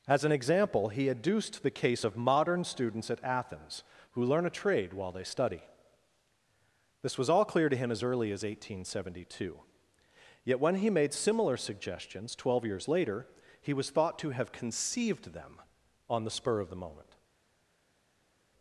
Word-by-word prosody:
As 140 +1 +5
an 150 0 +5
example 165 - +4
he 135 +5 0
adduced 180 - -1
the 135 - +2
case 120 -2 +1
of 115 -1 0
modern 155 +9 +4
students 115 -7 -3
at 120 - -3
Athens 125 - -4 0.3
who 120 - 0
learn 155 +7 +3
a - - +1
trade 155 - 0
while 95 -2 -6
they 95 0 -10
study. - - -2 1.4
This - - -3
was 130 +3 +2
all 190 +6 +8
clear 170 -7 +3
to 135 - +2
him 125 -1 -1
as 115 +1 -3
early 125 -4 0
as 100 +2 -5
eighteen 105 -2 -8
seventy 90 -1 -8
two, - - -8 0.8
yet 130 +1 +2
when 165 +5 +4
he 215 +4 +3
made 145 -6 +3
similar 210 - +3
suggestions 110 +1 -7
twelve 125 -2 +1
years 105 +2 -5
later, 165 +2 0 0.3
he 145 - -2
was 135 0 -2
thought 160 +3 +2
to 155 - -3
have 125 -4 -4
conceived 190 - -2
them - - -16 0.5
on 115 -2 0
the 110 - -4
spur 115 -1 0
of 95 -3 -6
the 95 - -11
moment. 85 -4 -14
125 Hz, 170 wpm, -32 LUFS, 110-155 Hz, 1.4 s, all